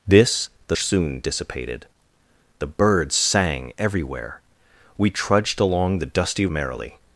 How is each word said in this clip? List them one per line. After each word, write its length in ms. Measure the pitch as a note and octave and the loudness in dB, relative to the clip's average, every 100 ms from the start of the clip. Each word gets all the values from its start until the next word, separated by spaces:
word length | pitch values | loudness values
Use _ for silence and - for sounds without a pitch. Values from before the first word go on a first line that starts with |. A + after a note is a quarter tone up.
| - | 8
This 420 | G2 A#2+ - - _ - | 6 6 0 -8 _ -6
the 100 | |
soon 460 | E2+ - G2 D#2 C2 | -4 0 0 0 -4
dissipated. 680 | - - - - A#1+ A#1+ - _ _ _ _ _ _ _ | -6 -6 -8 -10 -10 -10 -14 _ _ _ _ _ _ _
The 80 | D2+ | -10
birds 480 | - G#2 F#2+ D2 | 2 4 4 0
sang 580 | - - G#2 F2 C2+ B1+ - | 0 0 2 0 -2 -8 -4
everywhere. 640 | G#2+ G2 C#2 B1+ A#1 - _ _ _ _ _ - | -2 -2 -4 -8 -12 -16 _ _ _ _ _ -2
We 120 | G2+ | 0
trudged 500 | - - G3+ G#3 - | 0 2 2 2 0
along 380 | G2 F2+ F#2 F#2+ | 0 2 0 0
the 80 | C#2+ | -2
dusty 400 | - F2 - F#2+ | -2 -2 -2 -2
merrily. 500 | D#2+ C2+ A#1+ A#1 - _ | -2 -4 -8 -12 -16 _